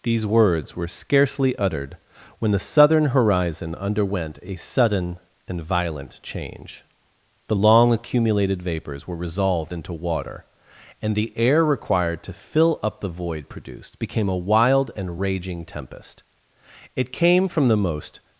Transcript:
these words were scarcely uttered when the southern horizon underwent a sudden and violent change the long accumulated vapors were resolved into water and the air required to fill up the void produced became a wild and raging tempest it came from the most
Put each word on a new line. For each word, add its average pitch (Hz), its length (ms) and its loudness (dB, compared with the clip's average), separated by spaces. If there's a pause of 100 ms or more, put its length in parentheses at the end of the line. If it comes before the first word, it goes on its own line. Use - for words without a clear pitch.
these 117 220 0
words 101 500 2
were 87 120 -4
scarcely 135 680 0
uttered 82 400 -4 (420)
when 107 120 0
the 98 80 2
southern 151 460 4
horizon 90 720 2
underwent 98 680 -2
a 92 140 -8
sudden 92 640 0 (280)
and 90 140 -4
violent 82 640 -4
change - 600 -12 (640)
the 107 80 0
long 110 380 6
accumulated 104 720 2
vapors 78 460 -6
were 87 100 -6
resolved 87 560 -2
into 85 220 -8
water 78 520 -6 (560)
and 107 140 0
the 110 200 -2
air 139 300 2
required 90 580 0
to 87 100 -10
fill 160 500 0
up 107 160 -4
the 101 80 -4
void 82 400 -6
produced - 500 -14
became 107 300 -2
a 92 80 0
wild 117 600 2
and 90 240 -6
raging 92 440 -2
tempest - 600 -14 (680)
it 127 180 -4
came 180 360 2
from 143 200 0
the 110 100 4
most 82 420 -4 (200)